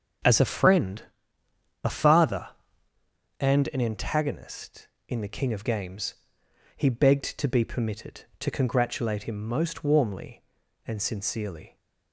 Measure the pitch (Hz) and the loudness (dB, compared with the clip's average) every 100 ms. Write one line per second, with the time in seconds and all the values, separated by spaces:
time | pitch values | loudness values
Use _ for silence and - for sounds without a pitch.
0 | _ _ 127 - 131 - 185 190 95 101 | _ _ 2 4 2 4 4 6 2 -6
1 | - _ _ _ _ _ _ _ 117 - | -12 _ _ _ _ _ _ _ -4 2
2 | 151 165 147 95 - _ _ _ _ _ | 6 6 4 0 -8 _ _ _ _ _
3 | _ _ _ _ 135 143 139 135 117 107 | _ _ _ _ 2 2 2 0 -2 -2
4 | - 156 143 78 - - - - - _ | -2 -2 -2 -6 -12 -16 -16 -20 -20 _
5 | _ 120 104 - 131 104 - 110 92 95 | _ -4 -4 -2 -2 -2 -2 -4 -4 -8
6 | - - _ _ _ _ _ _ 139 123 | -10 -10 _ _ _ _ _ _ 0 4
7 | 135 143 - - 123 123 117 - 110 101 | 4 4 0 -4 0 0 0 -2 -4 -4
8 | - - - _ - - 123 127 120 - | -10 -16 -20 _ -6 -2 0 2 0 -2
9 | 117 107 - 104 110 123 170 - 147 151 | -2 -2 -4 -6 -2 -2 -2 -2 2 2
10 | 113 92 85 - _ _ _ _ - 110 | 2 -4 -10 -16 _ _ _ _ -8 -6
11 | - 104 - 113 104 80 - _ _ _ | -4 -4 -4 -4 -6 -6 -14 _ _ _
12 | _ | _